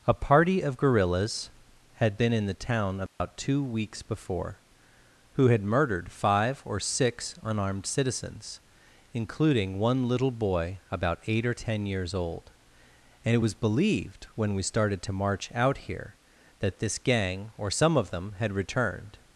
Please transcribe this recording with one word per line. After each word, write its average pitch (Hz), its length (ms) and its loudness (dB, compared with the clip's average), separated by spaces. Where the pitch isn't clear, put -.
A 120 80 4
party 170 460 4
of 135 160 -4
guerrillas 101 720 2
had 110 200 2
been 117 160 2
in 107 140 0
the 95 80 -2
town 101 440 -2
about - 380 -6
two 139 260 -2
weeks 113 380 -4
before, 90 560 -6
who 131 160 6
had 113 140 4
murdered 107 480 0
five 107 540 2
or 104 140 -4
six - 640 -2
unarmed 98 420 -2
citizens, - 760 -6
(including 113 640 0
one 123 320 2
little 127 220 2
boy 95 480 0
about 87 360 -2
eight 110 180 0
or 120 80 0
ten 107 320 -4
years 95 300 -4
old,) 85 340 -4
and 117 120 2
it 117 80 4
was 110 120 2
believed 117 760 0
when 104 180 0
we 95 80 -2
started 101 400 0
to - 80 -6
march 98 420 -2
out 127 260 0
here - 360 -10
that 101 180 -2
this 110 180 -2
gang, 101 600 0
or 104 120 -4
some 156 280 2
of 110 160 0
them, 95 280 -6
had 110 140 -2
returned. 98 640 -2